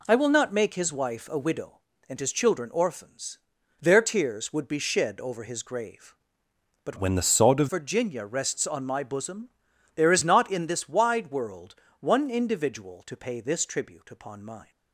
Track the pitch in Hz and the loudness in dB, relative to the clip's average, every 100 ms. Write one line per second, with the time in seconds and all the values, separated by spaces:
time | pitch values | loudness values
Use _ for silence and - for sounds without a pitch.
0 | - 240 294 302 240 202 214 185 175 139 | 4 4 6 4 2 2 0 0 -4 -2
1 | 127 117 - 156 143 151 92 _ _ _ | -4 -6 -6 -4 -2 -4 -8 _ _ _
2 | _ 131 135 - 233 160 120 165 175 - | _ -6 -6 0 0 0 -4 -2 -2 -2
3 | 82 - - - _ _ _ _ 151 202 | -20 -16 -14 -16 _ _ _ _ 6 6
4 | 226 220 135 107 - 151 135 147 - 202 | 6 0 0 -2 -4 -4 -4 -4 -2 0
5 | 127 98 123 117 110 117 - 123 104 - | 0 -4 -8 -8 -10 -10 -8 -8 -8 -14
6 | - _ _ _ _ _ _ _ - - | -20 _ _ _ _ _ _ _ -12 -2
7 | 95 92 - - 113 139 143 185 139 196 | 0 2 2 6 6 6 2 -2 -2 -2
8 | 240 127 104 127 131 - - 147 131 135 | -2 -6 -6 -4 -4 -4 -6 -4 -6 -6
9 | 131 135 135 196 240 _ _ _ _ - | -4 -6 -6 -12 -16 _ _ _ _ 2
10 | 160 180 160 202 240 185 165 175 - 170 | 4 6 6 4 4 -4 -2 -6 -2 2
11 | 233 233 165 135 113 90 90 - _ _ | 2 0 -2 -4 -4 -8 -18 -20 _ _
12 | 139 240 294 240 240 202 147 117 95 90 | 2 2 2 -2 0 0 -2 -4 -14 -18
13 | - 123 131 120 110 165 - - 123 82 | -16 -12 -8 -6 -4 -2 -2 -4 -6 -14
14 | - 117 113 104 104 110 - _ _ | -20 -18 -16 -14 -14 -16 -18 _ _